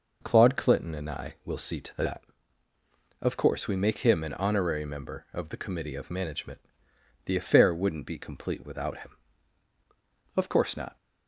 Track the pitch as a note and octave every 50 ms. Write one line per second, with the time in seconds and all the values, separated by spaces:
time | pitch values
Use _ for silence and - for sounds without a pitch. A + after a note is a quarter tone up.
0 | _ _ _ _ - - - A2 A#2 B2+ C3 - - - A2+ - - E2 D#2+ D2+
1 | D2 D2 D2 C#2+ C#2 D2 - _ _ E2 D#2+ D2 - - F2 D2 C#2+ - - -
2 | D#2+ D2 - - _ _ _ _ _ _ _ _ _ _ _ _ _ _ _ _
3 | _ _ - _ - B2+ - - - - - - - - G2 F#2 F#2+ G#2+ G#2+ -
4 | - A#2+ G#2 E2 D#2 D#2 - - F#2+ G#2 G#2+ G2+ F2+ E2+ D#2 D2+ D2+ C#2+ C#2+ D2
5 | C#2 - C#2+ C#2+ - _ - - E2+ D#2 - - - - F#2 E2+ D2+ D2 C2+ C#2
6 | C#2+ - F2+ F#2 F#2+ E2 D2 - - D#2 C#2 - _ _ _ _ _ _ _ _
7 | _ _ _ _ _ - F#2+ F2+ - - - C3+ G#2+ F#2 E2+ E2+ F#2+ G2 D#2+ D2
8 | C#2 D#2 E2 D2+ - - D#2 - - F#2 E2 - - D2 C#2+ C#2+ D2 D2+ D2 -
9 | - - - _ _ _ _ _ _ _ _ _ _ _ _ _ _ _ _ _
10 | _ _ _ _ _ _ _ F#3+ F#3 - - - - - - - C2+ - - _
11 | _ _ _ _ _